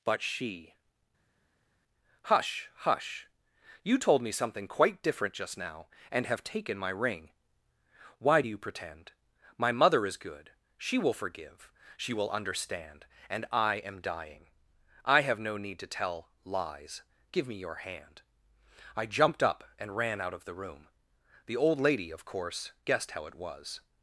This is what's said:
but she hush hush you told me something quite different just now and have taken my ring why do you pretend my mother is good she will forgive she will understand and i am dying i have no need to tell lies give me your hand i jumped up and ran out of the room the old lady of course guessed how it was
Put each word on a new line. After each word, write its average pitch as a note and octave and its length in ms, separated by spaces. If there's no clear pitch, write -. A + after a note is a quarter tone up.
but A2 180
she F2+ 540
hush - 500
hush - 520
you B3 160
told C#3+ 240
me A2+ 80
something G#2 360
quite F3+ 360
different G#2 320
just - 220
now D#2+ 320
and B2 160
have A#2+ 160
taken G#3 340
my F#2+ 140
ring F#2+ 420
why D3 220
do B2 80
you G#2+ 100
pretend E2 560
my A#2+ 140
mother C3 340
is F#2+ 120
good D2+ 340
she - 160
will D#3 180
forgive - 580
she - 160
will G#2 180
understand F2+ 760
and A2 220
i G#2+ 260
am G2 240
dying E2 480
i C#3 160
have B2+ 180
no G#2+ 180
need G2+ 240
to F#2+ 60
tell F2+ 420
lies D#2+ 560
give D#3 160
me A#2 80
your F2 260
hand E2+ 400
i A2+ 120
jumped D3 340
up A#2 220
and G2+ 180
ran A2 240
out F2+ 140
of E2+ 100
the F2+ 100
room E2+ 340
the A2+ 100
old D3 240
lady B2 300
of D#2+ 140
course - 480
guessed - 280
how D#2 120
it E2 80
was D2 480